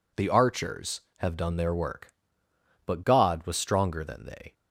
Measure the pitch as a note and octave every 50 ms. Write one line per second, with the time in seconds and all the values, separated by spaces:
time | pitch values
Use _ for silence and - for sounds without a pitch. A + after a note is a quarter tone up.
0 | _ _ _ - G2+ F2 F2 A2+ B2+ A#2+ - - - - - - - - - -
1 | _ _ _ _ - F#2 E2 D#2+ E2+ E2+ E2+ E2+ E2+ E2+ F2 E2+ E2 C2+ - -
2 | - - _ _ _ _ _ _ _ _ _ _ _ _ _ _ _ - F#2 F2
3 | F#2 - B2+ C3 G#2+ F2+ E2+ D#2+ - F2+ F2 - - - G#2+ G2 G2 F#2+ - D#2+
4 | D#2 - A1+ - A1 - - - - - _ _ _ _